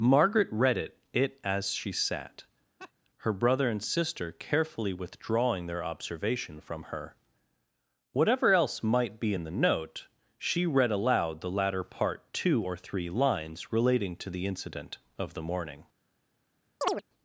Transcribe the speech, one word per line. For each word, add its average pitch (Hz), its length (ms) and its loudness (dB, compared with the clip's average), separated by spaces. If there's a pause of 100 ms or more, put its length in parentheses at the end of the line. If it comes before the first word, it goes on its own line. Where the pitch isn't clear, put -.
Margaret 165 480 4
read 117 300 2
it 82 180 -6 (160)
it 135 300 0
as 98 300 -2
she - 180 -4
sat, - 540 -6 (760)
her 110 100 0
brother 123 360 2
and 107 140 -2
sister 120 480 -4
carefully 120 640 -2
withdrawing 95 760 -2
their 85 160 -4
observation 82 800 -4
from 80 320 -10
her. 76 240 -10 (960)
Whatever 208 400 4
else 170 320 2
might 110 340 2
be 104 160 2
in 90 120 0
the 78 80 -6
note, 120 560 0 (280)
she - 300 -2
read 131 240 4
aloud 98 500 2
the 90 120 -4
latter 95 320 0
part - 480 -4
two 135 320 2
or 90 160 -2
three 90 320 -4
lines 87 640 0
relating 113 420 2
to - 140 -8
the 90 180 -4
incident 85 520 -6 (180)
of 95 160 -4
the 82 100 -6
morning. 80 400 -4 (1400)